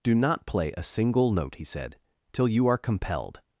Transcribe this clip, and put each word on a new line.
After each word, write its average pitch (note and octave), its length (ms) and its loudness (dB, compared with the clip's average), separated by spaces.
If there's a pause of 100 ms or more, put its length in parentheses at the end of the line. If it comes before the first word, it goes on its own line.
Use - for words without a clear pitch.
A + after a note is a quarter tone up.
"Do A#2 120 4
not C3+ 300 2
play E2 300 -2
a E2+ 80 -8
single A#2+ 480 2
note," D#2+ 240 -2
he - 80 -14
said, C2 340 -10 (340)
"till B2+ 160 0
you A#2+ 200 2
are B2 100 4
compelled." D#2+ 640 -4 (180)